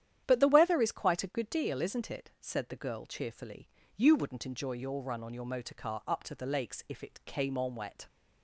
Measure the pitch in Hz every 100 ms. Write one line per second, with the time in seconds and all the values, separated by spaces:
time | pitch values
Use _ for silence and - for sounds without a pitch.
0 | _ _ - 240 277 294 339 330 226 -
1 | 190 175 185 - 226 320 247 131 180 247
2 | - 113 - _ - 143 127 131 131 113
3 | - - 123 - 117 - - _ _ -
4 | 262 294 147 127 131 127 139 123 131 139
5 | 131 117 117 120 123 127 - - 117 107
6 | - 170 - 147 131 143 123 - - 139
7 | - - - - 139 135 127 120 104 -
8 | - _ _ _